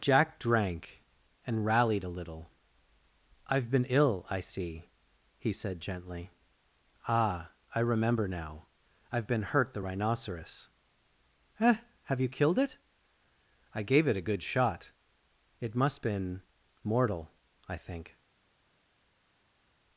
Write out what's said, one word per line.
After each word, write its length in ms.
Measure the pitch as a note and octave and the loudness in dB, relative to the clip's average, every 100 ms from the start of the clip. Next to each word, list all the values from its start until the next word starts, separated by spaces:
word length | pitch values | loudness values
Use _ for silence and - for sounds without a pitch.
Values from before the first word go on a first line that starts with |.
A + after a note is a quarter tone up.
Jack 380 | - C3+ D#3 - | 6 4 4 -2
drank, 640 | A#2 A2+ G2 E2 - - _ _ _ _ | 0 2 2 -4 -10 -20 _ _ _ _
and 180 | - A2+ | -4 -2
rallied 400 | G#2+ A2+ A#2+ G#2 | 2 4 4 2
a 60 | F2+ | -2
little. 400 | F2 E2 D#2+ D#2+ _ _ _ _ _ _ _ _ _ | -8 -8 -12 -14 _ _ _ _ _ _ _ _ _
"I've 240 | - C3+ A#2 | -2 -2 2
been 160 | B2+ | 0
ill, 400 | B2 B2+ D3 F#2+ - | 2 4 4 2 -2
I 80 | F#2+ | -4
see," 500 | - - F2 D#2+ - _ _ _ _ _ | -4 -6 -6 -6 -14 _ _ _ _ _
he 160 | A#2 | -4
said 260 | G2 G#2 F2 | -2 -4 -6
gently. 520 | - F2+ F2+ F2 F2+ _ _ _ _ _ _ _ - | -6 -8 -6 -10 -10 _ _ _ _ _ _ _ 0
"Ah! 440 | A#2 A2 F2 D#2+ _ _ | 2 2 0 -8 _ _
I 60 | A#2 | 0
remember 460 | A#2+ A2+ A2+ A#2 G2 | 2 4 4 2 0
now. 380 | F2 D#2 D#2 - _ _ _ _ | -2 -6 -12 -18 _ _ _ _
I've 160 | A#2+ G#2+ | -6 0
been 160 | A#2 | -2
hurt 320 | G2+ D3 C3 | 2 0 0
the 60 | G#2 | -4
rhinoceros; 880 | F#2+ F#2+ G#2+ A#2 - E2+ D#2+ - - _ _ _ _ _ _ _ _ - | -6 -2 0 -2 -4 -8 -10 -14 -16 _ _ _ _ _ _ _ _ 2
eh, 160 | A#3 A3 - _ | 2 2 -4 _
have 180 | - C3 | -6 -2
you 80 | B2+ | -2
killed 280 | - D3 F#3 | 2 2 4
it? 200 | C#4 - _ _ _ _ _ _ _ _ _ | 0 -4 _ _ _ _ _ _ _ _ _
I 80 | A2+ | -8
gave 260 | G#2 C#3 D#3 | 2 2 4
it 80 | G2 | 0
a 60 | |
good 200 | F2+ G2+ | 0 -4
shot. 500 | - C3 B2 F2 - _ _ _ _ _ _ _ | -2 0 0 0 -14 _ _ _ _ _ _ _
It 160 | A#2+ A2+ | -4 0
must 260 | C#3 - | 0 0
been 420 | A#2 G2+ F#2 F#2 _ _ _ _ | -2 -2 -4 -6 _ _ _ _
mortal, 480 | G#2 A#2 B2 F2 D#2 _ _ _ - | 0 2 2 0 -8 _ _ _ -10
I 80 | E2+ | -10
think." 400 | - E2+ D#2+ _ _ _ _ _ _ _ _ _ _ _ _ _ _ _ _ _ _ | -8 -12 -12 _ _ _ _ _ _ _ _ _ _ _ _ _ _ _ _ _ _